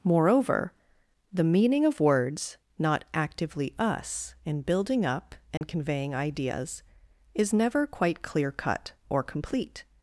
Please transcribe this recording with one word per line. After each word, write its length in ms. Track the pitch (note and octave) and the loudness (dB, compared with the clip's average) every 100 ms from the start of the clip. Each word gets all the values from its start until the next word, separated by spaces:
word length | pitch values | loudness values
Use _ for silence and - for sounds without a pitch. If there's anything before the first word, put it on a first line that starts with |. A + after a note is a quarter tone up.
Moreover, 680 | F#3 E3+ E3 C4 - - F3 _ _ _ _ _ _ | 4 6 6 4 4 -2 -2 _ _ _ _ _ _
the 120 | F3+ | 0
meaning 420 | E3 F3+ A#3 C#4 | 4 4 4 4
of 140 | D4+ - | 2 4
words 580 | D3+ C3+ B2 D3+ - - _ - | 4 4 2 -4 -10 -14 _ -2
not 260 | D#3+ D3+ - | 0 0 -2
actively 600 | E3 D3+ - D#3+ D3 C#3 - | -4 -4 -4 -6 -4 -6 -2
us 580 | A3 - - - - - | -2 -2 -6 -10 -10 -10
in 180 | - D3+ | -6 -4
building 440 | C3+ F3+ G3+ C4 | 0 0 0 0
up 300 | D#3+ C#3 - - _ | 0 -2 -6 -20 _
and 140 | D#3 - | -8 -4
conveying 480 | E3+ D3 C#3 C#3 | -4 -2 -2 -2
ideas 680 | C3+ D3 D3 C3 G2 C3 - - - _ _ _ | -4 -4 -4 -4 -4 -8 -12 -18 -20 _ _ _
is 180 | - G#3 | -2 0
never 320 | G#3+ A#3 C#4+ | 2 2 0
quite 360 | D4 - F3 E3 | -2 0 0 0
clear 300 | - D#3+ C#3 | -2 -2 -2
cut 420 | - - - - _ _ | -2 -4 -4 -6 _ _
or 140 | C#3 | -2
complete. 600 | - D3+ - C4 - - - _ | -2 -8 -4 -4 -4 -10 -20 _